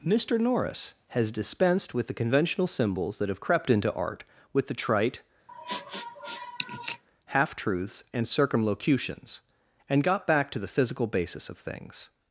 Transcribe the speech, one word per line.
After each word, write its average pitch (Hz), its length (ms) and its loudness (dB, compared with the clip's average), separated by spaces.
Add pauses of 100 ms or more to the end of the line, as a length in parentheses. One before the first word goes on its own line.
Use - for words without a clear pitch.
Mister 226 360 2
Norris 220 560 -2 (140)
has 113 220 0
dispensed 165 600 2
with 123 140 -2
the 101 80 -6
conventional 143 500 2
symbols 98 540 0
that 101 100 0
have 95 100 -4
crept 165 320 0
into 107 220 4
art, - 320 -4 (300)
with 135 140 2
the 123 60 -4
trite, 113 460 0 (2000)
half 139 300 2
truths 95 560 -2
and 117 120 0
circumlocutions, 117 1160 0 (480)
and 139 160 4
got 185 240 0
back 147 240 4
to 113 80 -4
the 98 80 -6
physical 123 380 0
basis 87 420 -4
of - 100 -14
things. - 500 -12 (220)